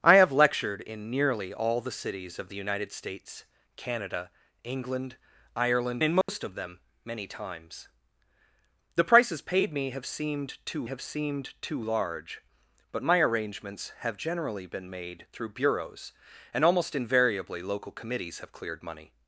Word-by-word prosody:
I 170 +2 +12
have 190 -4 +10
lectured 135 -8 +5
in 110 0 -9
nearly 130 -8 +1
all 115 +1 +1
the 130 +1 -6
cities 90 -5 -6
of - - -7
the 100 - -10
United 100 +1 -3
States, - - -9 0.3
Canada, 100 -7 -4 0.3
England, 130 0 -5 0.4
Ireland 120 +1 +2
in 155 +2 +4
most 190 - +2
of 95 - -6
them 90 0 -8 0.3
many 115 -4 -6
times. 80 -4 -10 1.1
The 170 - +5
prices 235 - +8
paid 180 -4 +2
me 135 -2 -1
have 130 0 -7
seemed 145 -3 -4
too - - -4
have - - -7
seemed 145 -3 -4
too - - -4
large, 110 -6 -3 0.5
but - - -4
my 175 +1 +6
arrangements 105 - 0
have 115 -3 -3
generally 150 - -3
been 90 +1 -8
made 90 -1 -9
through - - -6
bureaus, - - -1 0.4
and 150 - +2
almost 170 -2 +4
invariably 125 -8 +3
local 100 +2 -5
committees 115 -7 -5
have - - -13
cleared - - -8
money. 80 -5 -12
120 Hz, 155 wpm, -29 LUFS, 100-145 Hz, 1.1 s, I